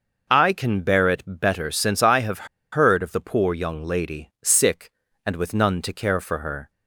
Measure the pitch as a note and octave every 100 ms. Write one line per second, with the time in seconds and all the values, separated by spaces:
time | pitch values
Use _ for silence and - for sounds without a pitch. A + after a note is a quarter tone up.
0 | _ _ _ C3+ F3 F#3+ B2+ G2 F2 F#2+
1 | F#2 F2+ - F2+ G2+ F2+ D#2 - G#2+ G2+
2 | A#2 B2+ A2 F#2+ - _ _ D3+ C#3 F#2
3 | F2+ F#2 - B2 F#2 E2+ E2+ D#2 D#2+ F2+
4 | D#2 D2+ D2 _ - - B2 - - _
5 | _ _ - E2+ F2+ G#2+ G#2 F2+ E2+ -
6 | G#2 F#2 - D#2+ D#2 C#2+ C#2 _